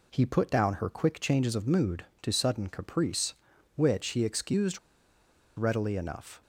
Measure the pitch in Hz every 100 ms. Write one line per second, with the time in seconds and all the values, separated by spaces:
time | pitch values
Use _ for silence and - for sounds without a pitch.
0 | _ - 123 - - 131 101 101 - -
1 | 160 - - 135 123 110 107 180 110 87
2 | - _ - 104 127 113 98 - - -
3 | 156 - - - _ _ _ - 151 104
4 | - 123 110 - - 196 196 - _ _
5 | _ _ _ _ _ - 113 113 104 98
6 | 85 - - -